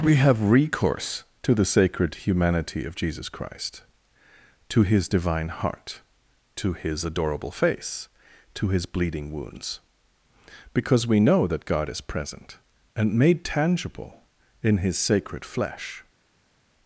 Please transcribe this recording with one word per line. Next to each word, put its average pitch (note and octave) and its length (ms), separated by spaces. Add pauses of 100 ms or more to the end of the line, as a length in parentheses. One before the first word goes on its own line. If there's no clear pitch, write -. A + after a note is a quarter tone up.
"We D#3 120
have B2 340
recourse - 760 (180)
to C3 100
the G#2 120
sacred F#2 500
humanity F2 720
of - 120
Jesus D#2+ 320
Christ, - 560 (840)
to A2+ 140
His G2 260
Divine E2 400
Heart, - 540 (520)
to F#2 200
His D#2 300
adorable D#2 460
Face, - 580 (460)
to G#2 140
His F#2 180
bleeding D#2 460
Wounds, C2 480 (920)
because A#2+ 360
we A2 100
know B2+ 300
that E2 180
God D#2 240
is - 100
present, - 600 (340)
and G#2+ 240
made E3+ 260
tangible - 760 (400)
in G#2+ 160
His F2+ 220
sacred F#2+ 440
Flesh. - 600 (800)